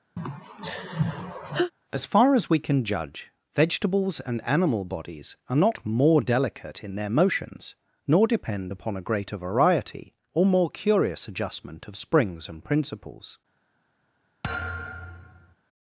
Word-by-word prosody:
As - - 0
far 240 +7 +6
as 230 - +1
we 160 - +5
can 140 -4 0
judge, 95 -9 -5 0.2
vegetables 190 +4 +2
and 120 -2 -5
animal 145 - +2
bodies 80 -4 -8
are 125 - -2
not 210 - +3
more 140 +8 +5
delicate 125 -2 -2
in 100 -1 -9
their 105 0 -4
motions, 165 - 0 0.3
nor 185 +10 +5
depend 100 - -3
upon 100 +2 -6
a 95 - -9
greater 105 -2 -3
variety 125 - +1 0.2
or 175 +4 +4
more 185 -4 +3
curious 210 - +1
adjustment 85 -4 -6
of 100 - -12
springs 100 - +1
and 80 -1 -14
principles. 145 -8 -3
125 Hz, 115 wpm, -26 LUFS, -, 0.3 s, far